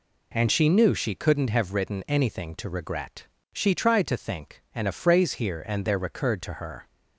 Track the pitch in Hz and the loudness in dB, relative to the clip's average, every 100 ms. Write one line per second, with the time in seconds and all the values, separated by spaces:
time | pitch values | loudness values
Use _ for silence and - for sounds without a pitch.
0 | _ _ _ 120 117 - 151 196 226 107 | _ _ _ 0 0 4 4 6 4 2
1 | - 95 - 143 131 117 92 98 95 98 | -2 0 2 2 2 0 0 -2 -2 -4
2 | - 143 127 - 82 80 92 87 78 78 | -2 0 0 -2 -8 -8 -6 -6 -4 -6
3 | 67 - - _ _ - 202 180 226 226 | -8 -16 -20 _ _ -2 0 2 2 2
4 | 165 131 - 85 76 - _ 123 104 - | 0 -4 -4 -8 -10 -20 _ -4 -4 0
5 | 170 175 180 - 107 82 - 104 98 98 | 4 4 2 -2 -4 -4 -4 -2 0 0
6 | 90 - 135 101 - 82 85 64 - _ | -2 -2 -2 -2 -6 -8 -10 -12 -16 _
7 | _ | _